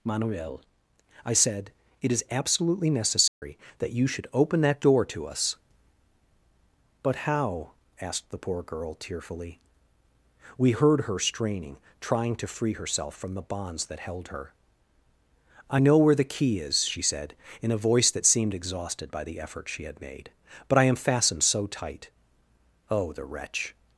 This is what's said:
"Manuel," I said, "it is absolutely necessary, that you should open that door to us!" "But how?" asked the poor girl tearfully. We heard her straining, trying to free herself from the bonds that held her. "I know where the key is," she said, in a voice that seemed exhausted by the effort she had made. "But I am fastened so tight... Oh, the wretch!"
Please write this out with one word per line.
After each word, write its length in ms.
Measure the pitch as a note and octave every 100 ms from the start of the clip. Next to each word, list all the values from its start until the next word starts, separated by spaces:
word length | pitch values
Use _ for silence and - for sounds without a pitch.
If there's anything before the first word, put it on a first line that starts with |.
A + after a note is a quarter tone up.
"Manuel," 580 | A2+ A2 A2+ F#2+ D#2+ C2 _ _ _ _ _ -
I 80 | -
said, 380 | A2+ B2+ G2+ G2+ _ _ _
"it 100 | B2+
is 140 | A#2+ -
absolutely 580 | B2+ C#3 - E3+ F#3 D#3
necessary, 680 | C3+ G#2+ - - _ C#2+ - - _
that 120 | -
you 160 | A#2+ C3
should 200 | - -
open 280 | B2 D#3 E3
that 200 | D3 C#3+
door 240 | C#3+ C3+
to 200 | G2+ -
us!" 320 | C#2+ - - - _ _ _ _ _ _ _ _ _ _ _ _ _ _
"But 240 | C3+ B2+ -
how?" 460 | D3 B2+ E2+ D2+ _ _ -
asked 300 | F#2 - _
the 80 | -
poor 260 | - F2
girl 320 | E2 D#2+ E2
tearfully. 640 | D2+ - F2 - E2+ E2+ - _ _ _ _ _ _ _ _ - -
We 140 | B2+
heard 300 | A2+ D3 D3
her 180 | - F#2
straining, 580 | - - A2 G2 D2 C#2 _ _
trying 360 | - A#2 A#2 A2+
to 100 | G#2
free 260 | - A2+
herself 420 | G#2 F#2+ - D2+
from 180 | - F#2
the 60 | F#2+
bonds 440 | - G2+ F#2+ D#2+
that 140 | - -
held 300 | - F2+ E2+
her. 240 | C#2+ C#2 _ _ _ _ _ _ _ _ _ _ - -
"I 120 | C3+
know 200 | C#3 D#3
where 160 | D3+
the 100 | C#3+
key 360 | C3+ - C3+ G2
is," 240 | C#2+ -
she 180 | - -
said, 320 | - D2 D2 - - -
in 100 | A2+
a 60 | A2+
voice 340 | A2+ A#2+ A#2
that 140 | -
seemed 300 | - A#2+ A2
exhausted 560 | F#2+ F2 F#2 F2 - D2+
by 140 | D2+
the 140 | D2+ E2
effort 300 | D#2 D#2+ D#2
she 140 | -
had 180 | D2+ -
made. 300 | C#2 C2+ - _ _ - -
"But 120 | C3+
I 60 |
am 120 | C3 B2
fastened 460 | - B2 - D#2+
so 240 | - G#2+ G#2
tight... 440 | - D#2 D2 - _ _ _ _ _ _ _ _
Oh, 220 | G#2+ E2+
the 120 | C#2+
wretch!" 500 | C#2 C#2+ C#2 - - _ _